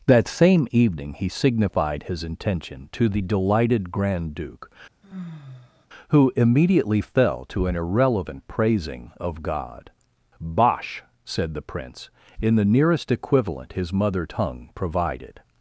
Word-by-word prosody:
That 120 -4 +7
same 170 -5 +5
evening 85 - +1
he 95 +5 -5
signified 100 - 0
his 90 -3 -6
intention 80 -4 -6
to 120 - +2
the 105 -1 -2
delighted 100 +2 +1
Grand 95 -6 -3
Duke, - - -12 1.4
who 140 -5 +6
immediately 120 - +3
fell 130 +3 +1
to 90 -3 -2
an 90 -1 -2
irrelevant 95 - -1
praising 85 - -2
of 80 -3 -7
God. - - -7 0.5
"Bosh," 80 0 0 0.2
said 80 -1 -4
the 75 - -8
Prince, 60 -1 -12 0.3
in 110 +1 +2
the 105 - +3
nearest 140 +7 +3
equivalent 110 - -1
his 90 -1 -5
mother 95 -4 -1
tongue - - -6
provided. - - -5
100 Hz, 125 wpm, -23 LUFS, 80-120 Hz, 1.4 s, That